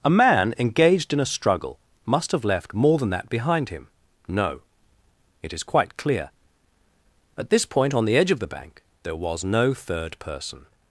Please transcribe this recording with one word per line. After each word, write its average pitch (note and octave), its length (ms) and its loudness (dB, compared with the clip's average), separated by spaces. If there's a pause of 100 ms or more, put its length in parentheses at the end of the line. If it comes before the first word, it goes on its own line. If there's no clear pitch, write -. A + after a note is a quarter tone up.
A C#3 60 4
man D#3 480 4
engaged D#3+ 560 4
in C#3+ 60 0
a C#3 60 0
struggle E2+ 540 -2 (260)
must D3 260 0
have D3+ 120 -2
left G2 300 -2
more D3 240 4
than A#2+ 140 -2
that F#2 180 -6
behind C#3 400 -2
him. C#2+ 200 -14 (380)
No; F2 340 -2 (800)
it D#2+ 100 -10
is E2 100 -10
quite - 340 0
clear. A2 340 -4 (1040)
At - 120 -10
this A3+ 160 2
point C#3 280 0
on A#2 120 0
the A2 120 2
edge F3+ 140 2
of C#3+ 80 -2
the G2+ 80 -6
bank C#2+ 360 -16 (200)
there E2 120 -8
was E2 280 -6
no A2+ 300 2
third E2 460 -8
person. C#2 460 -12 (240)